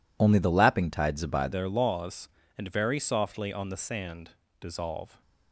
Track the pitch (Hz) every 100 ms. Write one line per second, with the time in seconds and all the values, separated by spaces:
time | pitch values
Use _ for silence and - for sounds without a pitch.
0 | _ _ 104 104 87 87 113 - 87 -
1 | 76 73 80 69 67 92 95 107 123 87
2 | 87 - - _ _ - 95 104 110 143
3 | - 113 101 - 101 101 98 95 - 113
4 | 92 82 82 _ _ _ 90 85 85 80
5 | 90 - _ _ _